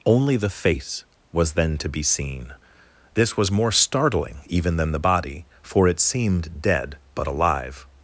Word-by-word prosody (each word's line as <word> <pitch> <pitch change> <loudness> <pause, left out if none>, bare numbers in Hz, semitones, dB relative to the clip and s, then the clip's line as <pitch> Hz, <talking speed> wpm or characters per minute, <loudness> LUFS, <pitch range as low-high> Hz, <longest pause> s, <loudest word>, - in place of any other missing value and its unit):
Only 130 +5 +4
the 105 -4 -1
face 95 - -2 0.3
was 85 -1 0
then 80 -1 0
to - - -5
be 75 - -5
seen. 70 -3 -1 0.6
This 115 0 +1
was 100 -2 +2
more 110 +3 +1
startling 100 - +2
even 90 -1 -1
than 80 0 -1
the 75 - -3
body, 85 -2 -1 0.2
for 95 -2 +3
it 85 -2 0
seemed 90 - 0
dead, - - -1 0.2
but - - -4
alive. 70 -4 -2
85 Hz, 165 wpm, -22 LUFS, 75-100 Hz, 0.6 s, Only